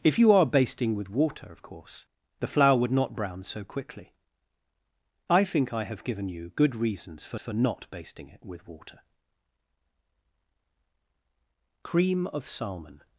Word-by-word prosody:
If 155 - +4
you 230 -2 +9
are 190 -6 +7
basting 125 -4 +1
with 100 -2 -7
water 145 +8 -1
of - - -20
course - - -15 0.3
the - - -3
flour 140 -2 +6
would 125 0 +1
not 135 0 0
brown 95 -4 -6
so 105 +1 -7
quickly. 135 +6 -11 1.2
I 180 +3 +6
think 155 -11 -1
I 110 -1 -2
have 110 -2 -10
given 100 -6 -5
you 85 -1 -10
good 150 -4 +3
reasons 100 -8 -5
for - - -8
for - - -9
not - - -1
basting - - -12
it - - -23
with 85 -1 -13
water. 80 -2 -16 2.8
CREAM 180 +1 +1
OF 145 -3 -7
SALMON. 80 -10 -8
120 Hz, 150 wpm, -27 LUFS, 95-150 Hz, 2.8 s, you